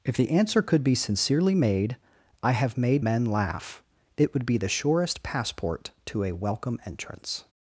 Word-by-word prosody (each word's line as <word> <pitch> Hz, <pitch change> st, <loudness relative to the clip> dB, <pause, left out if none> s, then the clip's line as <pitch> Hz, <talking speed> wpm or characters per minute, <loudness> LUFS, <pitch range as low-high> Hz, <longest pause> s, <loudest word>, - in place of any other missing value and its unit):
if 130 Hz, -, -3 dB
the 125 Hz, 0 st, +2 dB
answer 215 Hz, +6 st, +4 dB
could 160 Hz, -8 st, +2 dB
be 135 Hz, -2 st, +4 dB
sincerely 140 Hz, -, +2 dB
made, 110 Hz, -, +2 dB, 0.5 s
'I 125 Hz, +3 st, +3 dB
have 125 Hz, -2 st, 0 dB
made 125 Hz, +1 st, +2 dB
men 115 Hz, 0 st, +1 dB
laugh,' 105 Hz, -5 st, -3 dB, 0.3 s
it 150 Hz, 0 st, +3 dB
would 135 Hz, -4 st, -2 dB
be 120 Hz, -1 st, +2 dB
the 95 Hz, -3 st, -2 dB
surest 165 Hz, -, +1 dB
passport -, -, -4 dB, 0.2 s
to 105 Hz, -3 st, -3 dB
a 95 Hz, -2 st, -3 dB
welcome 105 Hz, +6 st, -4 dB
entrance. -, -, -8 dB
125 Hz, 175 wpm, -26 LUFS, 105-150 Hz, 0.5 s, answer